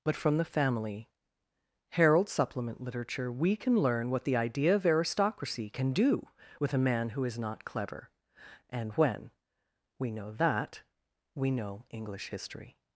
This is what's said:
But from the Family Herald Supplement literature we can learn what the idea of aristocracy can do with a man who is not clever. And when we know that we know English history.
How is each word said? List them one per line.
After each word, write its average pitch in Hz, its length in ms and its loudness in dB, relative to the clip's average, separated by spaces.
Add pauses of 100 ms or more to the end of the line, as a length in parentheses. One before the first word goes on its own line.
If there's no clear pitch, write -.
But 151 120 0
from 151 220 2
the 165 80 2
Family 113 640 -2 (800)
Herald 165 400 4
Supplement 120 520 -2
literature 123 500 -6
we 160 240 2
can 240 220 2
learn 120 320 2
what 127 140 0
the 131 120 0
idea 127 400 2
of 190 100 -2
aristocracy 160 840 0
can 131 240 -2
do 226 340 2 (320)
with 147 140 0
a 131 60 2
man 120 320 2
who 131 140 -2
is 117 140 -4
not 110 260 -6
clever. - 460 -8 (580)
And 113 240 -6
when 120 380 0 (680)
we 127 120 -2
know 107 200 -8
that 120 520 -2 (520)
we 135 160 0
know 107 400 -4
English 107 380 -8
history. - 500 -12 (180)